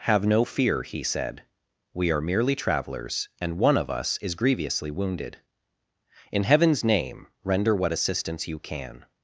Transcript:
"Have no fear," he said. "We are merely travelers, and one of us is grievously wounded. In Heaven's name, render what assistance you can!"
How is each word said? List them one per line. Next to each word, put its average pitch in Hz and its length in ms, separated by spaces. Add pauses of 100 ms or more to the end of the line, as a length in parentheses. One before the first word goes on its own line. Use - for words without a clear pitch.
"Have 104 200
no 107 200
fear," 95 360
he 69 220
said. 64 400 (500)
"We 87 180
are 76 100
merely 107 340
travelers, 67 760 (100)
and 85 200
one 127 180
of 76 100
us 62 340
is 90 120
grievously 85 560
wounded. 85 500 (920)
In 101 120
Heaven's 151 380
name, 107 440 (180)
render 101 320
what 90 160
assistance - 560
you 78 100
can!" 62 460 (200)